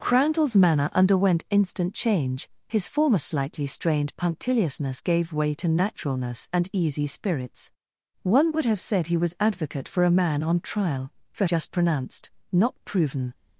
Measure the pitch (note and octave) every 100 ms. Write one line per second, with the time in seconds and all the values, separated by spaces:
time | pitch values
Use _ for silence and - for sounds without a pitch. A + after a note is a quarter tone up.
0 | - B3 D4 D#4+ D4 G3+ F3+ D3+ C#3+ -
1 | F#3+ F#3+ G3 E3+ - G3+ F#3+ - F3+ -
2 | A#3 G3 C3 C3 - - _ G#3+ - -
3 | D4+ G3 - D3+ C3+ - C#3+ - E3+ D3+
4 | D3 - F3 E3 - B3+ E3 - C#3 C3
5 | - E3+ E3+ D3+ D3+ D3 E3 D#3+ F#3+ -
6 | D3 C3 B2 A#2+ - F3+ F3 G3 E3 C#3+
7 | D3 - G#3 D3 B2+ - - _ _ _
8 | _ _ F3+ A#3 E4 D#4 B3 G#3 - G3
9 | E3 E3+ E3+ - G#3+ - D#3 C#3 - -
10 | F3+ F3+ F3 D3 D#3 F3 - G#3+ F#3 C3+
11 | C3 - - - F#3 E3 - - F3 D3
12 | B2+ - - - _ F3 A#3 _ - F#3+
13 | D3+ C3+ B2+ - _